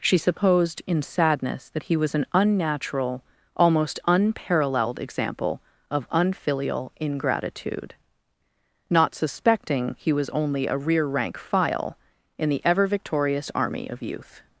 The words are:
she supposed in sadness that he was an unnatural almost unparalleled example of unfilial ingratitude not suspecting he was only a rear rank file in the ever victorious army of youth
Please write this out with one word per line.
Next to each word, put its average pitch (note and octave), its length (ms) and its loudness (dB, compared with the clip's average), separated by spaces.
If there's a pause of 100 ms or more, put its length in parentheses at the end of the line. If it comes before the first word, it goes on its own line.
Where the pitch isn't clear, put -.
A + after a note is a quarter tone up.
she - 160 2
supposed F3+ 680 2
in D#3+ 160 0
sadness C#3+ 640 0
that - 140 -6
he E3+ 120 0
was D#3 200 0
an D3+ 180 0
unnatural D3+ 880 0 (320)
almost D#3+ 520 4
unparalleled D3+ 920 0
example A2+ 640 -4 (300)
of C#3+ 200 -2
unfilial C#3 840 -2
ingratitude - 960 -4 (960)
not E3 240 4
suspecting D3 840 0
he - 120 0
was C#3+ 200 0
only C#3+ 340 -2
a - 100 -2
rear D#3 300 0
rank C3+ 320 -2
file - 600 -2 (420)
in D3+ 100 0
the C#3+ 160 0
ever F#3 220 4
victorious C#3+ 680 -2
army A#2 360 -2
of A#2+ 120 -8
youth - 400 -10 (180)